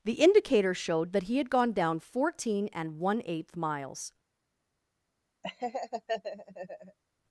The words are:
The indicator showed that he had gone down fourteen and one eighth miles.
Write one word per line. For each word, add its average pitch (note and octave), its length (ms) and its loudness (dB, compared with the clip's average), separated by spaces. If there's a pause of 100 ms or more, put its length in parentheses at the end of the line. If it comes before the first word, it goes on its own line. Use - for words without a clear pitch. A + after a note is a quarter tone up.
The A3 100 -2
indicator C4+ 600 6
showed F3 400 -2
that G3 100 2
he A3+ 140 -2
had C4+ 120 -2
gone B3 240 2
down E3 260 0
fourteen A3+ 720 -2
and D#3+ 240 -6
one G3 280 0
eighth E3 280 -8
miles. D3 600 -6 (3250)